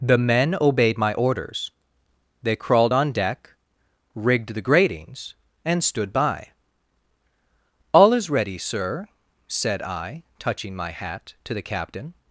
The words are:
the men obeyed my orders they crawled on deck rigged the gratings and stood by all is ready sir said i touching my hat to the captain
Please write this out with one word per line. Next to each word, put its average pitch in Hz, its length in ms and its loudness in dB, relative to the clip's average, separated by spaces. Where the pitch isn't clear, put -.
the 123 140 4
men 123 420 2
obeyed 123 380 4
my 107 160 0
orders - 600 -4
they 110 140 0
crawled 117 380 2
on 143 180 0
deck 110 400 -4
rigged 113 400 0
the 107 60 -4
gratings 123 760 0
and 170 180 0
stood 101 300 -4
by 131 380 -2
all 196 180 10
is 214 160 -2
ready 101 300 -2
sir 107 500 -6
said - 340 -4
i 92 440 -8
touching 104 360 -6
my 87 160 -6
hat 87 420 -10
to 120 100 -6
the 101 80 -4
captain 101 500 -8